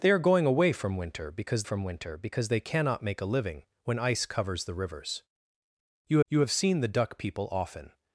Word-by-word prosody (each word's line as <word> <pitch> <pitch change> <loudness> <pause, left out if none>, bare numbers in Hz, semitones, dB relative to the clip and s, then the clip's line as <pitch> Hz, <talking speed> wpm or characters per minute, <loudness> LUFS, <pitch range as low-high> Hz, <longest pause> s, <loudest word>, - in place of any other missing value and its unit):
They 190 - +7
are 200 - +6
going 180 -2 +6
away 170 +6 +6
from 100 -5 -3
winter 85 -4 -7
because 110 +3 -2
from 100 -1 -4
winter 85 -4 -8
because 115 +3 -3
they 115 0 +2
cannot 135 -1 0
make 100 -2 -3
a 95 - -4
living 95 - -2 0.2
when 120 0 -1
ice 120 -2 +2
covers 95 -6 -3
the - - -7
rivers. 95 +1 -6 0.8
"You 155 0 +5
you 150 -1 +3
have 145 - +3
seen 190 -4 +4
the 120 - +1
Duck 115 +1 0
people 100 -1 -5
often. 95 -2 -5
110 Hz, 205 wpm, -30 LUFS, 95-140 Hz, 0.8 s, They